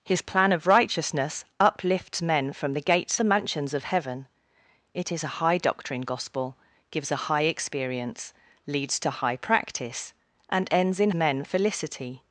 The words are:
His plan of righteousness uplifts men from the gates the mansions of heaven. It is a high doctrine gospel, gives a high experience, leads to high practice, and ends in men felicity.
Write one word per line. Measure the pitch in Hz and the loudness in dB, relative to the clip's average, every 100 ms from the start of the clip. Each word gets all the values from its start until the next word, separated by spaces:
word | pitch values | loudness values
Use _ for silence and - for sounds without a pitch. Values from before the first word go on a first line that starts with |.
His | - 185 | 0 -2
plan | - 190 190 | 2 2 4
of | 175 175 | 4 6
righteousness | 208 240 - 156 147 143 - - _ | 6 6 -2 -2 -2 -2 -4 -14 _
uplifts | 202 - 180 185 - - | 4 4 0 0 -2 -4
men | 170 156 135 | 2 2 0
from | - 143 | -2 -2
the | 139 | 0
gates | 139 180 - - | 2 2 2 0
the | |
mansions | 220 202 - 151 143 | 2 2 0 -4 -2
of | 143 | -4
heaven. | - 185 135 127 139 _ _ _ _ _ _ | 0 -2 -2 -8 -10 _ _ _ _ _ _
It | 180 180 | -8 -4
is | 170 | -4
a | 147 - | -4 0
high | 165 175 | 2 4
doctrine | 147 - - 127 | 2 -2 -6 -6
gospel, | 127 127 - 135 127 131 _ _ _ | -4 -6 -6 -6 -6 -8 _ _ _
gives | 160 139 | -8 -4
a | 143 - | -4 0
high | 151 | 2
experience, | 156 - - 143 131 127 123 120 - _ _ _ - | 2 0 -6 -4 -2 -2 -4 -8 -16 _ _ _ -4
leads | 143 135 - | -4 -2 -2
to | 151 | -4
high | - 127 127 | -2 -2 -2
practice, | - 226 - - 120 - - _ _ _ _ | 0 0 0 -8 -8 -8 -12 _ _ _ _
and | 185 185 | -2 2
ends | 180 185 185 | 2 2 2
in | 208 | 2
men | 170 156 135 | 2 0 0
felicity. | 139 185 202 - 151 - 127 127 _ | -2 0 0 -2 -8 -8 -12 -12 _